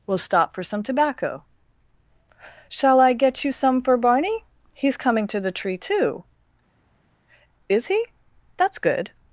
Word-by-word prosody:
We'll 190 -1 -1
stop 170 -2 +2
for 185 - -7
some 210 +4 -3
tobacco 275 +4 -2 1.3
shall 265 -1 +4
I 255 -1 +7
get 265 +2 0
you 280 - 0
some 260 -1 +2
for 255 -1 +3
Barney? 290 - +1 0.3
He's 275 -2 0
coming 225 -5 0
to 205 -1 -4
the 190 0 -3
tree, 185 +1 -5
too, 410 - -2 1.4
is 210 +4 +1
he? 430 +4 0 0.5
That's 375 +2 0
good. - - -1
260 Hz, 140 wpm, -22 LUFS, 210-285 Hz, 1.4 s, I